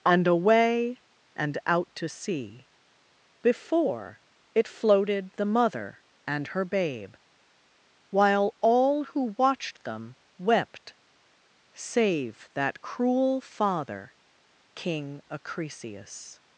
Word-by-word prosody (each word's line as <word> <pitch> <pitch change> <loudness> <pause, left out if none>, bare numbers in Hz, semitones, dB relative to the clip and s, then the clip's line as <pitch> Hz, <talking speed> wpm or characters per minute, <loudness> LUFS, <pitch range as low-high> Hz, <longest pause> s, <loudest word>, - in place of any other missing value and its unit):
And 180 0 +6
away 230 +7 +4 0.4
and 150 -1 -3
out 175 0 +2
to 165 - -6
sea 130 - -8 0.8
before 245 +8 0 0.3
it 225 0 +4
floated 200 -2 +2
the 205 - -3
mother 210 - 0 0.3
and 145 0 -3
her 190 0 -2
babe, 160 - -3 0.9
while 200 0 +4
all 260 +6 +4
who 260 -7 -4
watched 265 +1 +1
them 115 +1 -10 0.2
wept, 225 +5 0 0.8
save 170 - -1
that 140 -1 -2
cruel 260 +2 +1
father, 155 - -4 0.6
King 145 -4 -6
Acrisius. 140 - -11
195 Hz, 95 wpm, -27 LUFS, 145-230 Hz, 0.9 s, And